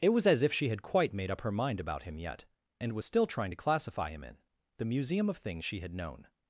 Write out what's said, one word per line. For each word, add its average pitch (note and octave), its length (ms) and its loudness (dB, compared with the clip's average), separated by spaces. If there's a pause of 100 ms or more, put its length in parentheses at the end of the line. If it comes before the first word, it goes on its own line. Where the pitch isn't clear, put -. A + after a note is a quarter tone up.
It F3 80 6
was A#3 160 4
as D#3+ 160 8
if C#3+ 100 4
she C#3+ 180 0
had G#2+ 120 -2
quite - 320 2
made F#2+ 160 -2
up F#2+ 120 -4
her A2 100 0
mind A2 280 0
about D#2 240 -4
him D#2 140 -8
yet D#2+ 280 -8 (340)
and A#2 140 -4
was G#2+ 120 -2
still A3+ 240 2
trying G2 260 -4
to F2 60 -6
classify D3 540 -2
him D2+ 140 -10
in A1+ 140 -16 (400)
the A2+ 80 -2
museum C#3+ 440 0
of F3+ 80 -6
things E2 260 -6
she G2 160 -6
had F2 140 -8
known. D#2 340 -8 (220)